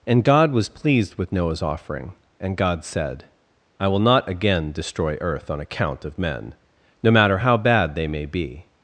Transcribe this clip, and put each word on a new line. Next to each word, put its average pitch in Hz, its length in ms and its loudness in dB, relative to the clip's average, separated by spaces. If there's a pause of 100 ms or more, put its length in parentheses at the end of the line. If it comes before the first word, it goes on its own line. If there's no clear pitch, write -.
And 120 160 4
God 147 280 4
was 113 180 0
pleased 127 460 0
with 95 160 -6
Noah's 85 300 -2
offering, 78 520 -6 (260)
and 95 180 -6
God 87 260 0
said: 67 420 -6 (540)
"I 98 80 0
will 98 120 2
not 120 280 4
again 90 440 0
destroy 78 500 -4
earth 80 300 -6
on 73 80 -6
account 73 460 -6
of 73 120 -10
men, 64 380 -6 (480)
no 113 80 6
matter 104 280 6
how 120 200 2
bad 107 380 2
they 80 120 -2
may 76 180 -4
be. 76 440 -6 (140)